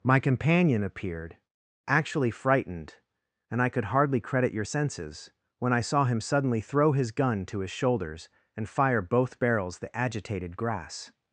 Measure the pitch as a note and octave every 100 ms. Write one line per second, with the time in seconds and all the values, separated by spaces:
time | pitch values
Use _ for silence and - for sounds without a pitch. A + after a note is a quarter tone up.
0 | B2+ C3+ C#3 B2 D3 E3+ F3 A2+ G2 -
1 | G2 E2 E2 - _ _ _ _ - C#3+
2 | D3 D#3+ B2 - C3 C3+ F2 F2 D2+ -
3 | _ _ _ _ _ A#2 B2 B2+ G#2+ C3+
4 | C#3+ B2+ - C3 B2+ G#2+ G2+ D3 D3 -
5 | D#2 D2+ - _ _ _ B2 A#2+ A2+ D3
6 | C3 A2+ - C#3+ C3+ A#2 - C#3 D3+ C#3
7 | A#2+ B2 C3 G#2 F#2 G2+ F#2+ - C3 A#2+
8 | E2 D#2+ - _ _ - A2 - C3+ A#2+
9 | F#2 A#2+ B2+ - B2 A2+ F2+ - - A2
10 | B2 A#2 - G2 F2 F2 A2+ G#2 D#2+ -
11 | - _ _